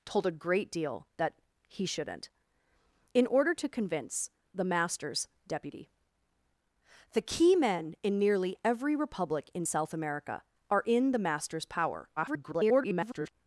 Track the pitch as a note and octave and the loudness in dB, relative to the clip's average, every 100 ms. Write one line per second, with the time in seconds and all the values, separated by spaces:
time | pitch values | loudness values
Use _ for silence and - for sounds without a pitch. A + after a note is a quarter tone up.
0 | - G#3 F#3 D#3+ E3+ F#3 - E3+ D3+ A2 | 0 0 0 -2 0 0 0 -4 -4 -6
1 | - - D#3+ _ _ _ _ - F#3 - | -12 -4 -4 _ _ _ _ -6 -4 -4
2 | D3 E2 - _ _ _ _ _ _ _ | -6 -10 -14 _ _ _ _ _ _ _
3 | _ B3 B3 B3+ D#4 F4 D4 - G3 D#3+ | _ 2 4 4 4 0 -4 -4 -2 -4
4 | A#2 - - _ _ F#3 F#3 F3 E3+ - | -4 -8 -8 _ _ -4 0 0 0 -2
5 | C#3+ - - _ - D#3 C#3+ - - _ | -6 -6 -8 _ -8 -8 -8 -14 -20 _
6 | _ _ _ _ _ _ _ _ _ - | _ _ _ _ _ _ _ _ _ -20
7 | _ A3+ - - E4+ F#4+ B3 F3 D#3+ E3 | _ -6 -4 4 6 6 4 0 -4 -4
8 | G#3 G3+ G3+ G3+ F#3 F#3+ A3 A#3 C#4+ D4 | 0 2 4 2 0 0 0 0 0 0
9 | D4+ - F3 D3+ - F#3 E3 D#3+ D#3 D#3+ | -2 -2 -2 -2 -4 -6 -2 -2 -2 -4
10 | D3+ C#3+ - A2 _ _ _ G3+ - A#3+ | -4 -6 -6 -10 _ _ _ 0 4 2
11 | C4+ B3+ F3+ D3+ - D#3+ - - D#3 E2 | 4 2 0 -2 -4 -8 -6 -4 -4 -4
12 | - - E3 D#3 C#3 D#3+ G#3+ B3+ G#3 F3+ | -8 -6 -4 -6 -4 2 4 4 2 -2
13 | G#3+ F#3+ D3+ _ | -2 -6 -8 _